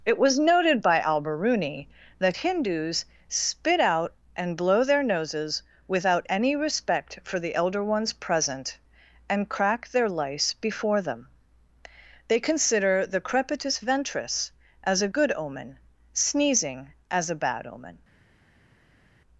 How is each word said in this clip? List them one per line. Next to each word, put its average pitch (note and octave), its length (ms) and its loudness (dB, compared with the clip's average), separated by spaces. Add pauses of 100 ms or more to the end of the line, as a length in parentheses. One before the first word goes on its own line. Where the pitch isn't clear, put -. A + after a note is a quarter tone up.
It A3+ 140 2
was C4 220 4
noted D#4+ 420 4
by E3+ 180 4
Alberuni D#3 880 0 (320)
that F#3 180 2
Hindus F#3 720 -2 (220)
"spit - 520 0
out E3+ 320 2 (240)
and F3 180 -4
blow F#3 300 4
their C#4+ 180 2
noses D#3 600 -2 (240)
without F3+ 420 0
any A#3+ 260 2
respect C#4+ 720 -2
for F#3 140 -6
the E3 160 -4
elder F#3 280 0
ones G#3+ 300 -2
present, D3 640 -4 (500)
and G3+ 220 -2
crack G#3 400 -2
their B3 180 2
lice D3 460 -4
before G#3 480 -2
them. B2+ 260 -6 (1000)
They A#3 140 2
consider G3 680 2
the F#3 140 -2
crepitus C4 580 -2
ventris A#3 720 -4 (320)
as F#3+ 180 0
a G3+ 80 0
good D4 240 2
omen, C#3 480 -8 (340)
sneezing D#3 800 0 (180)
as F3 220 0
a D#3 80 -4
bad C3 260 -2
omen." F2 340 -16 (1400)